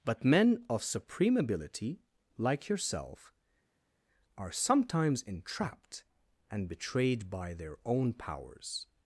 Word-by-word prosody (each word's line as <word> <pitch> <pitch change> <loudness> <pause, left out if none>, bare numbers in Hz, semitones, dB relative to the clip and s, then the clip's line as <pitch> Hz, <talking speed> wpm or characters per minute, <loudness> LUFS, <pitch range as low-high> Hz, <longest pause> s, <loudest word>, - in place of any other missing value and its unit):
But 115 +2 -2
men 215 - +7
of - - 0
supreme 230 +8 +2
ability, 80 - -2 0.4
like 135 - 0
yourself, 205 0 -3 1.0
are - - -9
sometimes 165 - +3
entrapped 95 -5 -7 0.5
and. 100 -4 -4
betrayed 125 +3 0
by 90 -3 -7
their 80 -3 -11
own 120 0 +2
powers." - - -8
130 Hz, 105 wpm, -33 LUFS, -, 1.0 s, men